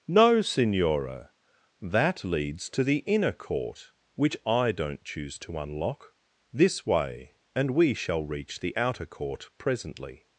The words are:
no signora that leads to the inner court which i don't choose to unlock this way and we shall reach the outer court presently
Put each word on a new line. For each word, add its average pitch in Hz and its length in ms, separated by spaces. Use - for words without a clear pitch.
no 226 340
signora 80 880
that 113 440
leads 80 460
to - 140
the 139 160
inner 196 320
court - 600
which 147 200
i 120 260
don't 76 340
choose 73 360
to 82 180
unlock 76 560
this 165 320
way 69 500
and 131 160
we 147 220
shall 80 300
reach 73 360
the - 160
outer 117 320
court - 500
presently 69 680